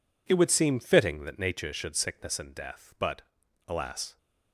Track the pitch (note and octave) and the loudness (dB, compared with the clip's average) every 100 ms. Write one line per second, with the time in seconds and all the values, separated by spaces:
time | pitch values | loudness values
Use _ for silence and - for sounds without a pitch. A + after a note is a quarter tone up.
0 | _ _ _ F#3 E3+ - D#3 B2+ - F#3 | _ _ _ 4 4 4 2 2 6 6
1 | G2 D2+ D2 - F#2 - D2+ C#2+ E2+ - | 6 -4 -10 -4 -4 -2 -8 -8 -6 -4
2 | - - D#2 - C#2+ C#2 C2+ - - _ | -6 -8 -10 -8 -10 -12 -14 -16 -20 _
3 | F2 D2 _ _ _ _ - E2+ C2 - | -4 -4 _ _ _ _ -8 -6 -6 -10
4 | - _ _ _ _ | -12 _ _ _ _